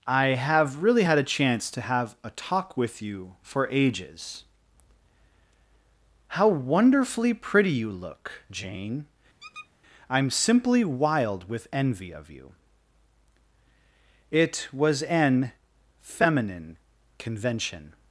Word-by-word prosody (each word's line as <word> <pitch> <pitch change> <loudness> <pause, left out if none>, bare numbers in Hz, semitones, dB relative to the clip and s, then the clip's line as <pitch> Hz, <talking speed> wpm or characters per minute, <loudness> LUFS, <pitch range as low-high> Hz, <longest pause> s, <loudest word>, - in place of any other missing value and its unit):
I 135 +2 +3
have 140 +2 +2
really 225 +6 +4
had 160 -5 +4
a 145 - +3
chance 130 -5 0
to 125 - -8
have 125 -3 -3
a 110 - -11
talk 190 +1 -4
with 120 -3 -4
you 95 -3 -11
for 135 -1 -3
ages." 110 -11 -2 1.8
"How 200 +4 +3
wonderfully 235 - +3
pretty 205 -4 +2
you 110 -5 -3
look, 90 -1 -14
Jane? 100 +8 -9 1.0
I'm 130 +1 +1
simply 245 - +4
wild 130 - -1
with 115 0 -8
envy 125 -10 -3
of 75 -1 -18
you." 65 -2 -22 1.8
It 165 +1 +1
was 150 +2 +1
an 135 -7 +2 0.5
feminine 95 - -1 0.4
convention. 110 -9 -6
130 Hz, 105 wpm, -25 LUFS, 105-160 Hz, 1.8 s, really